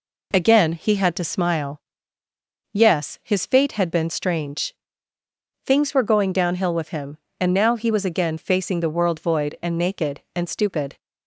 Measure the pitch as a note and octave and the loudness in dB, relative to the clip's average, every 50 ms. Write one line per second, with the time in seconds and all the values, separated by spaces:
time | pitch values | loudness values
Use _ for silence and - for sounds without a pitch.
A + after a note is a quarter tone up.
0 | _ _ _ _ _ _ - F#3 E3 A3 A3+ A3 F3 D#3 E3 D#3+ - A3 G#3 G3 | _ _ _ _ _ _ -2 0 4 6 6 6 4 2 0 -2 0 0 0 2
1 | G3+ F3 E3+ - - - - - F3 F3 E3+ D#3 D3 C#3 D3 - _ _ _ _ | 0 0 0 -2 -6 -4 -2 -2 -2 0 0 -2 -4 -6 -8 -12 _ _ _ _
2 | _ _ _ _ _ _ _ _ _ _ _ _ _ _ - G3+ A3+ G#3+ E3 D3 | _ _ _ _ _ _ _ _ _ _ _ _ _ _ 0 2 4 4 4 2
3 | D3 - - _ _ - G#3 F#3 - _ - C4 C#4 C4+ - - F#3+ E3+ - E3 | -2 -10 -16 _ _ -4 -4 -4 -2 _ 2 2 2 2 0 -2 -2 0 0 -2
4 | D#3+ E3 - - - F#3+ E3+ D#3+ D3+ C#3 D3 - - - _ _ _ _ _ _ | -2 -2 -6 -4 -4 -2 -2 -2 -4 -6 -8 -8 -8 -10 _ _ _ _ _ _
5 | _ _ _ _ _ _ _ _ _ _ _ _ _ - C4+ C#4+ D4 - - C#4 | _ _ _ _ _ _ _ _ _ _ _ _ _ 2 2 2 2 2 0 0
6 | A3+ G3 A3 G#3 G3+ F#3+ F3+ F#3 F3+ F3 F3+ F3+ F#3+ F3+ E3+ E3+ D#3+ - - D3+ | 2 2 2 2 2 0 0 0 0 0 0 0 -2 0 0 -2 -4 -4 -6 -6
7 | C#3 C#3 D#3 _ _ _ _ _ F#3 F3+ F3+ F#3+ G#3+ A#3 A#3+ A3 A#3 A3+ G#3+ G#3 | -6 -8 -12 _ _ _ _ _ 0 0 2 2 2 2 0 0 0 0 0 0
8 | F#3 F#3 E3 - F3 E3 D#3+ D#3+ _ - F#3 F#3 F#3 - F#3+ E3+ E3 D#3 D#3 E3+ | 0 -2 -2 0 -2 -2 -2 -6 _ 0 0 0 0 -2 -2 -2 -2 -2 0 0
9 | F3 F3 E3+ D#3+ _ F3 E3 D3+ D3 D3 - - - F3 E3+ E3 F3 F#3 G3 - | 0 0 0 -2 _ 0 0 0 0 -2 -4 -6 -6 -4 -2 0 -2 -2 -2 -2
10 | E3 C#3+ C#3+ - _ _ _ F3 F3 - - - G#3 G3+ - D#3 C#3+ C#3 - _ | -4 -4 -4 -8 _ _ _ -6 -6 -6 -2 -2 -2 -2 0 -4 -4 -4 -8 _
11 | _ _ _ _ _ | _ _ _ _ _